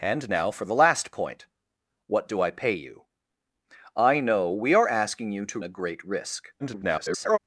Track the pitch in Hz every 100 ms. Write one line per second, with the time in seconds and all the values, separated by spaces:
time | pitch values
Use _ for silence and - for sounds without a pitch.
0 | 92 135 123 87 87 - 95 120 165 147
1 | - - 78 - - _ _ _ _ _
2 | - 104 - 104 87 - 123 90 65 -
3 | _ _ _ _ _ _ _ - - -
4 | 123 147 120 107 87 98 123 196 233 113
5 | 104 - 113 101 101 113 90 92 90 82
6 | 92 98 - - - _ 139 107 95 78
7 | - 415 - 214